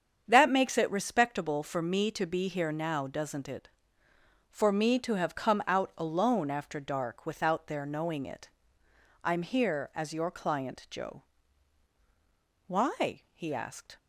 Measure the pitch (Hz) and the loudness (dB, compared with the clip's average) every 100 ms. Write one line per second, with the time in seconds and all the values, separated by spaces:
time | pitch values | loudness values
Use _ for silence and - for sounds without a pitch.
0 | _ _ - 233 302 269 262 - 208 202 | _ _ 6 8 8 4 2 2 0 -2
1 | - - 240 - 160 147 151 175 165 190 | 0 2 2 0 -2 -4 -2 -4 0 0
2 | 208 214 175 180 185 180 160 156 160 151 | 0 -2 -4 -2 -4 -2 -2 -2 -2 -2
3 | 135 151 151 143 139 123 - _ _ _ | -2 -4 -4 -6 -8 -10 -12 _ _ _
4 | _ _ _ _ _ - 214 196 226 254 | _ _ _ _ _ 2 2 4 4 2
5 | 247 202 165 - - 208 - 185 190 - | 0 0 -2 0 0 2 2 0 0 -6
6 | 165 165 233 233 143 143 - 151 139 135 | -4 2 2 2 0 -4 -6 -10 -4 -4
7 | 123 - 165 151 160 160 - 151 143 151 | -4 -6 -10 0 0 0 -2 -6 -4 -4
8 | 170 151 131 - - _ _ _ _ _ | -4 -4 -8 -12 -18 _ _ _ _ _
9 | _ _ - 175 170 262 226 147 127 - | _ _ -2 -2 0 0 2 0 -4 -6
10 | 151 160 170 - 180 147 131 - - - | -6 -2 -4 -2 -2 -2 -4 -10 -14 -10
11 | - 139 _ _ _ _ _ _ _ _ | -10 -12 _ _ _ _ _ _ _ _
12 | _ _ _ _ _ _ - 185 269 508 | _ _ _ _ _ _ -4 0 0 0
13 | - - _ _ 165 127 110 - - - | -4 -4 _ _ -6 -6 -6 -12 -20 -20